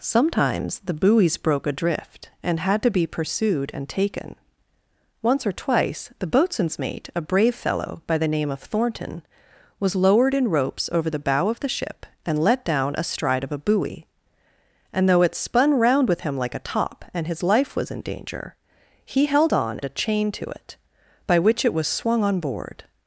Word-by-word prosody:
Sometimes 275 +9 +1
the 180 -4 -5
buoys 190 0 +4
broke 150 -2 0
adrift 155 +3 -3
and 170 -2 -1
had 195 +5 +1
to 245 - +4
be 185 -6 +1
pursued 165 -2 -1
and 140 0 -7
taken. 200 +4 -3 0.9
Once 255 +3 +1
or 205 - +1
twice 245 +4 -1
the 190 - -4
boatswain's 225 - +1
mate - - -6
a 170 - -2
brave 195 +9 +3
fellow, 235 - -4
by 165 - +2
the 160 0 0
name 150 -1 -1
of 135 -1 -5
Thornton 230 +1 -3 0.6
was 195 -1 0
lowered 205 +8 +5
in 265 -4 +2
ropes 145 -6 0
over 165 -2 0
the 150 - -3
bow 140 +6 +1
of 230 - -3
the 275 - -3
ship - - -5 0.2
and 155 -2 0
let 240 +9 +3
down 145 -3 0
astride 130 -5 -1
of 135 - -7
a 145 - -4
buoy; 210 +9 -1 0.8
and 190 0 +2
though 180 -1 +6
it 175 - +3
spun 275 +4 +3
round 255 +2 +4
with 175 -3 0
him 150 -5 -3
like 125 -2 -3
a - - -8
top, - - -3
and 170 -3 -3
his 170 -1 -5
life 220 +10 +2
was - - -3
in - - -7
danger, - - -8 0.5
he 275 +2 +2
held 290 +3 +4
on 110 -1 0
a - - -3
chain 210 - -1
to - - -8
it, - - -14 0.5
by 175 -3 +4
which 220 +9 +3
it 240 - +3
was 160 -1 0
swung 230 -1 +1
on 200 -2 +1
board. 145 -6 -7
185 Hz, 190 wpm, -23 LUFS, 155-230 Hz, 0.9 s, though